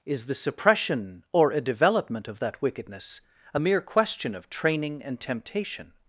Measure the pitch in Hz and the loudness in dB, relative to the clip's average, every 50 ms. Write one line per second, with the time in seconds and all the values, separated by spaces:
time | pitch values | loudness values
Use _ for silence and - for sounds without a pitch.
0 | _ - 143 123 113 127 135 - - 147 - - - 202 220 214 - - 160 120 | _ -4 -4 -4 -2 0 0 2 2 0 -2 2 4 4 4 4 2 0 -2 -2
1 | 101 95 92 90 _ _ - 175 156 139 104 151 123 131 120 104 151 185 220 208 | -4 -8 -12 -16 _ _ 6 6 6 6 4 0 0 -2 2 4 4 6 6 2
2 | - - 117 110 104 - 104 - - 107 - - - 127 - - 110 - 101 98 | 0 -2 -8 -8 -6 -10 -6 -4 -6 -6 -4 -2 -2 -2 -2 -4 -12 -12 -10 -6
3 | - - - - _ _ _ _ _ - - 143 151 185 196 180 - - - 220 | -4 -4 -4 -6 _ _ _ _ _ -6 -4 0 2 2 2 0 -2 2 2 2
4 | 220 - - - - 123 101 90 - _ - - - 160 156 151 151 147 147 143 | 2 2 -2 -2 -4 -6 -6 -8 -10 _ -8 -2 0 0 0 0 -4 -6 -8 -10
5 | - 139 127 120 - - 127 113 - - - 208 202 - - - 85 - _ _ | -8 -8 -8 -6 -4 -6 -6 -6 -6 -6 -6 -6 -6 -6 -10 -10 -12 -18 _ _
6 | _ | _